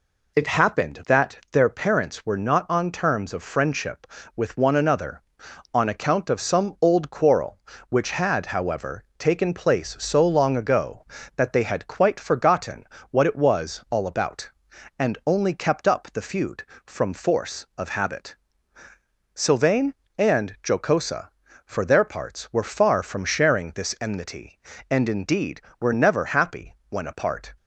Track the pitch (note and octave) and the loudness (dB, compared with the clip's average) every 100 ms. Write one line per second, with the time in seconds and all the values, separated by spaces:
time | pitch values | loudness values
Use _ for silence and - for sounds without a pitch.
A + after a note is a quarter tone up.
0 | _ _ _ - D3+ - F#3 - D#2+ C#2+ | _ _ _ -2 0 2 2 2 -4 -8
1 | - C3 C3+ - _ D3 A#2+ - G3 F#3+ | 2 2 2 -6 _ 2 2 0 -2 -2
2 | E2 - - G2+ G#2+ D#3 F3+ E3+ F3 - | -2 -8 -4 -4 0 -2 0 -4 -4 -2
3 | E3 A#2 G2 F2 - C#3 D3 C#3+ - - | -2 -2 -4 -10 -4 0 0 -2 -6 -10
4 | - - - - A2+ - C3 D3 D#3 C#3 | -18 -20 -14 -6 -6 2 2 4 2 0
5 | D2 - _ _ - - _ A#2+ A2 G#2 | -4 -12 _ _ -20 -20 _ 0 0 0
6 | C#3+ F3+ F3+ A#2 - F3 G3+ - E3+ F3 | 0 0 0 -4 2 0 0 2 4 4
7 | D3+ - D#3 A2 A#1+ - - - - B2 | 0 2 4 4 0 -10 -20 -20 -2 -2
8 | A#2 - F#3 C3 F2 G2 F2+ D#2+ C2+ C#2+ | 0 -4 -2 -2 -2 -4 -2 -4 -8 -12
9 | _ _ D3+ E3+ F3+ F3 E3+ A2 - - | _ _ 0 2 0 0 0 0 -2 -10
10 | - D3 E3+ D#3 C3+ B2+ A2 B2 C2+ - | 0 2 4 4 2 0 2 0 0 -10
11 | _ - - - B2 B2+ A2 F#2+ - - | _ -20 -12 -2 2 2 0 -4 -6 2
12 | G3+ - - C#3 F3 F3 - A#1+ _ - | 2 2 -2 2 4 2 -4 -14 _ -20
13 | - B2+ D#3 C3+ C#3+ F#2+ E2 - _ A2+ | -2 2 2 4 2 2 -2 -12 _ -2
14 | F#2+ F#2+ F#2 - - _ _ - - - | -2 -2 -4 -6 -18 _ _ -20 -20 -4
15 | B2+ G#2+ - F#3+ G3 - - D3+ G3 - | -4 -2 0 0 0 0 -2 0 0 0
16 | - A2 - G3 - - - - _ - | -4 -10 -6 -4 -4 -6 -18 -20 _ -4
17 | G#2 F2 - E3 - - - - F2+ G#2 | -2 0 0 0 -2 -14 -14 -10 -8 -4
18 | G2 - - - _ _ _ - - _ | -4 -4 -14 -20 _ _ _ -20 -20 _
19 | _ _ _ - - C3 D3+ A3+ C#4 - | _ _ _ -6 0 4 4 4 0 -4
20 | _ - G#3 C3 G#2 G2 C3 G2 - D#3+ | _ 0 2 2 -2 -8 -2 -2 2 0
21 | - B1+ - _ _ - _ - F2+ D3 | 0 -8 -10 _ _ -20 _ -6 2 2
22 | G#3+ - - - - A#2 - - G#3 G#2 | 2 -4 -10 -12 -4 -4 -4 2 2 2
23 | - G2+ F#2 - D3+ A2+ E2+ G2 F#2 - | -2 -6 -4 2 2 2 -2 -8 -8 -6
24 | A2+ G2 E2+ - A1+ _ - - - C3+ | -6 -6 -8 -14 -16 _ -20 -20 -2 0
25 | A2+ G#2 F#2 G3 G#2 - - _ A#2+ A2+ | 0 -2 -2 -2 -2 -8 -20 _ 0 4
26 | C#3+ B2 D#2+ C#3+ E3+ - - _ _ G2+ | 2 2 0 0 0 -6 -16 _ _ -8
27 | D#2 - F2+ C2 - - | -8 -4 -4 -4 -12 -20